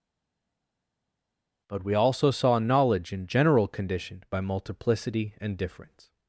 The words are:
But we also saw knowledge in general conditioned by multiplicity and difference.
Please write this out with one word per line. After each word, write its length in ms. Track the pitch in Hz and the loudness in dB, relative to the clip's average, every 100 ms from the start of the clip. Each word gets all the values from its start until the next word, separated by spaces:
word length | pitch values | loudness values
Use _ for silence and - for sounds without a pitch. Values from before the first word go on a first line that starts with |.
| _ _ _ _ _ _ _ _ _ _ _ _ _ _ _ _ _ | _ _ _ _ _ _ _ _ _ _ _ _ _ _ _ _ _
But 160 | 101 | -6
we 120 | 95 | 0
also 340 | 104 120 131 147 | 2 2 4 0
saw 300 | - 131 117 | 2 2 2
knowledge 520 | 113 135 131 95 87 | 2 4 4 2 -2
in 140 | 98 | -10
general 420 | 92 123 160 135 98 | -2 2 4 4 2
conditioned 580 | - 95 90 - 95 - | -4 -4 -6 -6 -18 -6
by 100 | 95 | -4
multiplicity 920 | 95 95 - 92 - 110 - 110 107 - | -2 -4 -6 -4 -2 0 -2 -4 -6 -6
and 180 | 107 95 | -8 -4
difference. 540 | 92 - - _ - _ | -6 -8 -20 _ -20 _